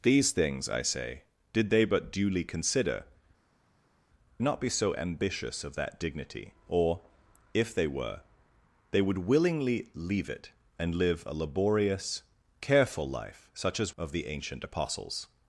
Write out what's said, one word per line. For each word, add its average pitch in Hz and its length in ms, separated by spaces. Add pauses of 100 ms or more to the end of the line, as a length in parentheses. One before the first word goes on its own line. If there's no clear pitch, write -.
These 135 280
things, 69 360
I 62 140
say, 62 420 (300)
did 107 160
they 110 160
but 92 260
duly 95 320
consider, 80 600 (1400)
not 135 180
be 127 100
so 98 260
ambitious 85 680
of 71 120
that 71 240
dignity; 69 540 (160)
or, 85 320 (520)
if 110 200
they 85 120
were, 64 360 (680)
they 101 100
would 95 160
willingly 135 760
leave 90 360
it - 220 (280)
and 85 160
live 87 300
a - 80
laborious, 95 880 (400)
careful 127 480
life, 55 440
such - 240
as 104 200
of 80 140
the 80 160
ancient 71 380
apostles. - 600 (220)